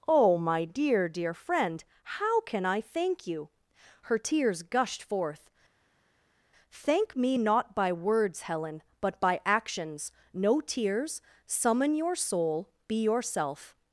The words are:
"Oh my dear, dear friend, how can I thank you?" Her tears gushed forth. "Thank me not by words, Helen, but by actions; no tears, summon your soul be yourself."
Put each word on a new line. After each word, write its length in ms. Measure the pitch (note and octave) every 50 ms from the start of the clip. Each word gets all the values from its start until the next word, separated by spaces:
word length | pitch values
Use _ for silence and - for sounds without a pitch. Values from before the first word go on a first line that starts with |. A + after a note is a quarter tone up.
| -
"Oh 300 | - D#4+ D4+ A#3+ F#3+ F3
my 280 | E3+ E3 E3 E3 E3 E3
dear, 420 | D#3+ F3+ C4 D4 C#4+ B3 G3+ F3+
dear 260 | E3+ D#3+ F3 E3+ E3 E3+
friend, 500 | - - - F4+ E4+ A#3 F3 E3 D#3+ - _ _ _ _
how 380 | - - - G4+ A4 A#4 A4+
can 240 | A4+ - - G3+ F#3
I 160 | F#3 F#3+ G#3+
thank 460 | A3+ - - E4 F4 F#4 F4+ - -
you?" 220 | F#3 E3 D#3 D3+ - _ _ _ _ _ _ - - - _ -
Her 140 | - A#3
tears 460 | A3 - - D4+ D#4 C#4 A3+ F#3 E3
gushed 400 | E3+ _ - B3 B3+ - - -
forth. 480 | - _ G#3 F#3+ F3 D3+ D3+ - - _ _ _ _ _ _ _ _ _ _ _ _ _ _ _ _ _ _ _ _ _ _ _ _ _
"Thank 460 | - - - C#4+ D4+ F#4+ A4 - -
me 220 | C4 B3 B3+ C4
not 380 | B3+ A3 G#3+ G#3+ A#3+ - - -
by 160 | G#3+ G3 F3+
words, 520 | F3+ E3+ E3+ G3+ A3 A3+ G#3+ G3 D#3 -
Helen, 400 | - - E3 D#3+ D#3+ D#3+ D#3 D#3 _ _ _ _
but 180 | - F#3+ F#3 _
by 220 | - F#3 F3+ - _
actions; 680 | F#3+ G#3 A3+ - - - G3 E3 D#3 D3+ D3+ - - _ _ _ _ -
no 260 | F#3 F#3+ G#3 B3 D#4
tears, 600 | D4+ - - B3+ A3 G3 G3 A3+ D4 D#4+ - - _ _ _ _ _
summon 480 | - - - - A#3+ A3+ B3 C#4 D4 D4+
your 220 | D4+ D#4+ F4 F4+
soul 520 | - - - G3+ F3 E3 D#3+ D#3 D#3+ G3 _ _ _ _
be 160 | - A3 A3
yourself." 760 | A3 G#3+ A3 B3 A#3 - - F#3+ D3+ C#3 D3 - - - _ _ _ _